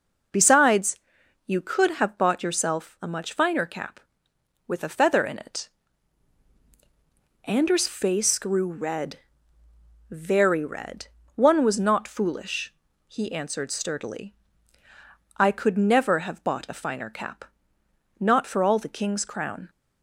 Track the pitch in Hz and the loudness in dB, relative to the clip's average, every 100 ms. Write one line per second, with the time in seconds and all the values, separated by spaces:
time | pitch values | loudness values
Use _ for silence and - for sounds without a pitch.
0 | _ _ _ 202 - 277 277 208 190 - | _ _ _ 2 6 8 8 4 0 -8
1 | _ _ _ _ - 185 - - 370 320 | _ _ _ _ -4 -4 -2 0 0 2
2 | 208 - 180 175 175 170 170 160 - _ | -2 2 2 2 -4 -2 -2 -2 -6 _
3 | 175 170 170 - 330 330 170 - - - | -8 -8 -8 -2 0 0 -4 -6 -12 -14
4 | _ _ _ _ _ _ - 175 156 - | _ _ _ _ _ _ -8 -8 -8 2
5 | 202 214 - - - - - _ _ _ | 2 2 -2 -8 -12 -14 -14 _ _ _
6 | _ _ _ _ _ _ _ _ _ _ | _ _ _ _ _ _ _ _ _ _
7 | _ _ _ _ - 220 320 359 - - | _ _ _ _ -2 0 2 2 0 -2
8 | 190 185 214 - 190 190 185 165 156 160 | -2 0 0 -2 -2 -2 -2 -4 -6 -4
9 | 143 - _ _ _ _ _ _ - _ | -6 -10 _ _ _ _ _ _ -20 _
10 | _ 160 165 196 196 165 151 - - - | _ -16 0 4 4 2 -4 -10 -12 -14
11 | - _ _ - 269 330 240 208 196 214 | -18 _ _ 4 6 6 2 2 2 0
12 | - - 190 143 190 - - _ _ _ | -2 -4 -4 -4 -8 -10 -10 _ _ _
13 | _ - 208 165 147 - 139 - - 147 | _ -8 -6 -6 -8 -8 -6 -6 -6 -6
14 | 120 - 202 _ _ _ _ _ _ - | -8 -10 -14 _ _ _ _ _ _ -20
15 | - _ _ - 196 202 226 190 202 247 | -20 _ _ 0 2 2 0 2 4 4
16 | 254 160 185 175 - 131 - - 147 131 | 4 0 0 -6 -4 -4 -6 -8 -8 -6
17 | 113 - - - - _ _ _ _ _ | -10 -10 -12 -12 -20 _ _ _ _ _
18 | _ _ 196 160 - 196 185 220 - - | _ _ 2 2 0 0 2 2 -2 -6
19 | 202 202 - 196 147 - 180 _ _ _ | -4 -4 -6 -6 -8 -8 -16 _ _ _